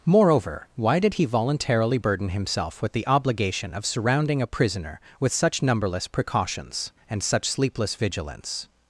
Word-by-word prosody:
Moreover, 170 - +5
why 115 +9 +3
did 210 0 +2
he 175 - +3
voluntarily 120 -1 +1
burden 100 -3 -1
himself 90 -4 -3
with 110 0 -3
the 115 -3 -2
obligation 115 - +1
of 100 +4 -7
surrounding 135 +4 +1
a 120 - -1
prisoner 90 -9 -2 0.2
with 130 -3 +1
such 165 -2 +2
numberless 105 -8 0
precautions - - -3 0.2
and 100 -3 -4
such - - +1
sleepless 120 -7 -1
vigilance? - - -5
115 Hz, 150 wpm, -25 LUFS, 100-140 Hz, 0.2 s, Moreover